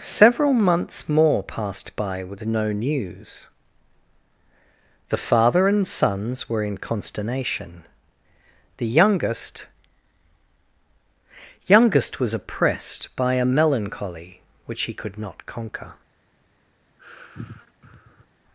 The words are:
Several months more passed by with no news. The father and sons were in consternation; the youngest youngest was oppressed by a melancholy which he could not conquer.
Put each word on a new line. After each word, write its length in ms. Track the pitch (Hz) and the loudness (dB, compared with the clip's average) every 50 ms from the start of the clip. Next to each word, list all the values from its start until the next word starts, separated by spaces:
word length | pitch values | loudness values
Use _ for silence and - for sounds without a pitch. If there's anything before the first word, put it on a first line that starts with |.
| - | -2
Several 480 | - - - 208 233 240 - 294 285 | 0 6 6 6 6 6 4 2 2
months 560 | 269 233 208 185 170 175 185 - - - - | 4 4 4 4 4 2 0 -4 -6 -8 -4
more 360 | - 151 151 160 156 131 104 - | 0 4 4 4 4 4 2 0
passed 520 | - - - 107 101 95 - - - _ | -4 -6 -4 -4 -4 -6 -8 -14 -10 _
by 280 | - 104 98 95 92 92 | -4 -4 -2 -4 -4 -6
with 200 | 90 98 98 107 | -8 -10 -6 -4
no 280 | 110 113 110 107 107 | -2 0 0 0 0
news. 760 | 104 104 113 139 156 139 104 90 87 98 110 - - - - _ _ _ _ _ _ _ _ _ _ _ _ _ _ _ _ _ _ _ _ _ _ _ _ _ _ _ _ _ _ _ _ _ | -2 -2 -2 -2 -2 -2 -4 -6 -8 -12 -14 -16 -16 -16 -18 _ _ _ _ _ _ _ _ _ _ _ _ _ _ _ _ _ _ _ _ _ _ _ _ _ _ _ _ _ _ _ _ _
The 80 | 110 | -4
father 500 | - - - 123 113 113 120 127 180 190 | -4 2 2 4 6 6 4 4 4 2
and 200 | 196 208 208 196 | 2 2 2 2
sons 640 | - - - - 113 98 98 104 117 127 - - - | 2 2 2 2 2 0 -2 -4 -4 -4 -6 -6 -4
were 140 | 117 110 107 | -2 -2 -2
in 160 | 104 101 98 | -2 -4 -6
consternation; 1040 | - - 117 104 - - - - 101 110 123 135 127 - - - 90 87 87 87 - - _ _ _ _ _ _ _ _ _ _ _ _ _ _ _ _ _ | -4 -4 -4 -4 -4 -6 -6 -6 -4 -4 -4 -4 -4 -6 -6 -8 -8 -12 -14 -18 -20 -20 _ _ _ _ _ _ _ _ _ _ _ _ _ _ _ _ _
the 100 | - 123 | -4 -4
youngest 800 | 113 117 147 190 214 208 170 - 85 80 - - - - - - - _ _ _ _ _ _ _ _ _ _ _ _ _ _ _ _ _ _ _ _ _ _ _ _ _ _ _ _ _ _ _ _ - - - - - _ _ | 0 4 4 6 6 4 2 0 -2 -2 -4 -6 -8 -8 -10 -12 -12 _ _ _ _ _ _ _ _ _ _ _ _ _ _ _ _ _ _ _ _ _ _ _ _ _ _ _ _ _ _ _ _ -20 -20 -20 -20 -20 _ _
youngest 520 | - 190 220 240 220 180 139 - - - | 4 6 6 6 6 4 2 2 2 -4
was 160 | - 131 107 107 | -2 -2 -2 -2
oppressed 760 | 104 - - - - 175 139 - - - - - - - - _ | -4 -6 -10 -4 0 0 0 0 -2 -8 -10 -10 -10 -12 -10 _
by 160 | - 127 127 127 | -2 0 0 0
a 120 | 127 123 | 0 0
melancholy 960 | 127 127 147 160 156 143 117 104 98 - - 104 92 87 82 85 90 92 _ _ _ _ _ _ | 2 2 2 2 2 2 0 -2 -4 -6 -6 -8 -8 -8 -10 -14 -16 -20 _ _ _ _ _ _
which 180 | - 117 - - | -10 -8 -6 -6
he 100 | - 107 | -8 -8
could 240 | - - 104 95 | -8 -8 -8 -8
not 280 | 107 107 98 - - _ | -6 -8 -8 -10 -12 _
conquer. 500 | - - 120 113 107 - - - - - _ _ _ _ _ _ _ _ _ _ _ _ _ _ _ _ _ _ _ _ _ - - - - - - - - 117 - - - _ _ _ _ - - - - _ _ _ _ _ _ _ _ _ _ | -12 -10 -8 -8 -8 -10 -12 -14 -14 -16 _ _ _ _ _ _ _ _ _ _ _ _ _ _ _ _ _ _ _ _ _ -20 -20 -20 -20 -20 -20 -14 -14 -14 -14 -16 -20 _ _ _ _ -20 -20 -20 -20 _ _ _ _ _ _ _ _ _ _